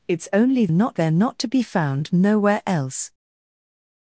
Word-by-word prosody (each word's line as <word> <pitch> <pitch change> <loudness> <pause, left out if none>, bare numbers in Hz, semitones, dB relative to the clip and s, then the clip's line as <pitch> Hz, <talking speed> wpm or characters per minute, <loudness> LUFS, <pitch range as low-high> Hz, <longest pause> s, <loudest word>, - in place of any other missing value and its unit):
"It's 170 -3 -3
only 235 +4 +3
not 200 +11 0
they're 160 -2 0
not 205 +11 0
to 270 - -2
be 255 +2 +1
found 150 -7 -3
nowhere 205 +3 +2
else. 140 -8 -3
195 Hz, 150 wpm, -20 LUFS, 160-220 Hz, -, only